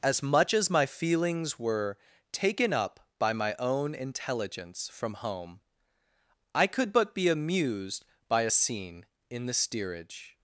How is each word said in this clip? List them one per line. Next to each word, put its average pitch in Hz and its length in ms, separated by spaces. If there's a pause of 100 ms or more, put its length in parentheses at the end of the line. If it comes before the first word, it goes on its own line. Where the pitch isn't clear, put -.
As 135 200
much 147 300
as 214 160
my 156 160
feelings 165 720
were 107 380 (340)
taken 208 420
up 107 260 (200)
by 110 140
my 107 260
own 139 340
intelligence 117 960
from 107 240
home, 92 440 (960)
I 180 120
could 233 240
but 214 220
be 180 140
amused 151 800 (220)
by 117 160
a 113 80
scene 92 560 (240)
in 120 160
the 123 80
steerage. 92 920